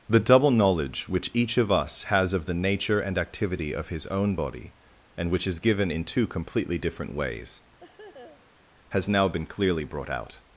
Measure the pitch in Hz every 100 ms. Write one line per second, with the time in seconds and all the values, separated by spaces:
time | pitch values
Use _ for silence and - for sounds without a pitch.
0 | - 110 98 131 143 117 98 87 69 -
1 | - 90 - 120 117 - 104 90 71 -
2 | - 98 92 92 78 87 95 98 - 104
3 | 98 90 85 - 101 90 76 71 - 82
4 | - 98 101 87 69 60 - _ _ _
5 | _ - 87 87 98 82 110 101 95 80
6 | 82 - 110 - 82 113 - 85 85 -
7 | - 71 67 57 57 - _ _ - -
8 | 415 285 240 - _ _ _ _ _ 98
9 | 98 101 95 80 80 - 95 82 73 73
10 | 67 64 55 - _